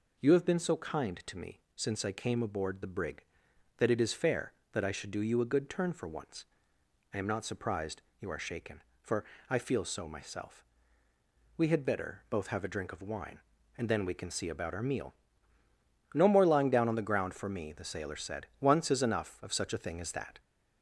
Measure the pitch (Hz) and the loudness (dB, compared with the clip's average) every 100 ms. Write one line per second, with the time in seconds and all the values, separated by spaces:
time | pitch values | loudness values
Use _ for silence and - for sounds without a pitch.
0 | _ _ 135 175 175 170 - 160 - 156 | _ _ 6 6 6 2 2 -2 0 -2
1 | 113 85 - 95 87 - _ - 127 107 | -2 -4 -10 -10 -10 -14 _ -6 -4 -2
2 | 104 95 123 120 113 101 95 95 98 92 | -4 -4 -2 -2 -2 -2 -2 -4 -6 -4
3 | 80 67 _ _ _ _ _ _ 120 117 | -4 -6 _ _ _ _ _ _ 2 4
4 | 113 - 165 101 - _ _ 113 98 104 | 2 2 0 0 -4 _ _ -4 -2 -4
5 | 101 101 110 120 120 139 139 - 180 160 | -6 -4 0 0 2 0 -2 -4 -4 -4
6 | 82 78 - - - _ _ _ _ _ | -8 -10 -12 -18 -20 _ _ _ _ _
7 | _ 101 98 110 - 98 117 90 78 - | _ -4 -2 -2 -4 -6 -4 -4 -4 -10
8 | _ _ 101 76 - 85 - 80 _ _ | _ _ -8 -8 -6 -10 -12 -20 _ _
9 | - 107 - - - 123 - 123 82 - | -4 -4 -4 -20 -4 -4 0 -2 -2 -8
10 | 80 78 - 90 - - _ _ _ _ | -8 -12 -10 -12 -12 -16 _ _ _ _
11 | _ _ _ _ _ - 160 160 131 113 | _ _ _ _ _ -2 2 2 2 -2
12 | - - _ 110 - 101 92 101 90 78 | -4 -12 _ -2 -2 -4 -2 -6 -6 -10
13 | 98 107 80 - _ _ _ - 110 107 | -8 -8 -8 -14 _ _ _ -8 0 0
14 | 92 87 90 - 85 80 85 87 127 123 | 0 -4 -6 -6 -6 -4 -6 -4 -2 -2
15 | 65 _ _ _ _ _ _ _ _ _ | -6 _ _ _ _ _ _ _ _ _
16 | _ 143 190 196 180 147 139 123 117 113 | _ 6 8 10 8 6 6 4 4 0
17 | 104 101 92 - 101 98 78 78 87 82 | 2 0 0 -4 -6 -6 -8 -10 -10 -8
18 | 76 76 - 73 - _ 139 156 - 131 | -8 -8 -8 -10 -10 _ 6 6 4 2
19 | 123 95 - - 113 - 98 107 - 82 | 2 0 -4 -14 -8 -4 -4 -4 -6 -8
20 | 85 - - - _ _ _ _ | -6 -8 -8 -14 _ _ _ _